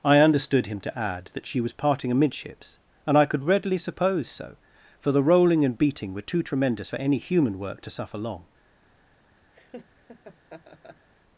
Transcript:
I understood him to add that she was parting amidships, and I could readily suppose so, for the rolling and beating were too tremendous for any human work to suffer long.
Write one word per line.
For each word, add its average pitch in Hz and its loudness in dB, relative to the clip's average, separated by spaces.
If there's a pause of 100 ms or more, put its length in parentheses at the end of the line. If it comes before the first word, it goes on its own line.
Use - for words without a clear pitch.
I 143 6
understood 147 4
him 104 -8
to - -10
add 92 -8
that 131 -10
she - -4
was 117 -4
parting 139 -2
amidships, - -2 (260)
and 147 2
I 147 6
could 139 -4
readily 185 -2
suppose 180 -4
so, - -16 (440)
for 147 0
the 139 4
rolling 170 6
and 123 0
beating 135 -2
were 101 -8
too 175 -2
tremendous 131 -2
for 123 -8
any 135 0
human 131 0
work 98 -10
to - -14
suffer - -10
long. 104 -10 (3000)